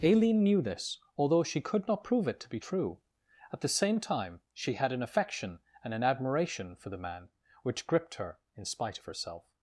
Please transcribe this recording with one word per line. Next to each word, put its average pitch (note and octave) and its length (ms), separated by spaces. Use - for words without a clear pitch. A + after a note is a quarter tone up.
Aileen A3 380
knew G3+ 220
this, - 340
although D3+ 280
she D#3 180
could - 260
not G#3 160
prove A#3 240
it - 120
to - 100
be A2 100
true. A2+ 440
At - 100
the C#3+ 80
same G#3+ 300
time F#2+ 420
she - 220
had C3 180
an B2 100
affection G#2 560
and A2+ 100
an A2+ 120
admiration C3+ 720
for - 120
the F#2+ 100
man F2+ 300
which B2 220
gripped E3 300
her F2 240
in G#2 100
spite - 340
of - 60
herself. E2+ 440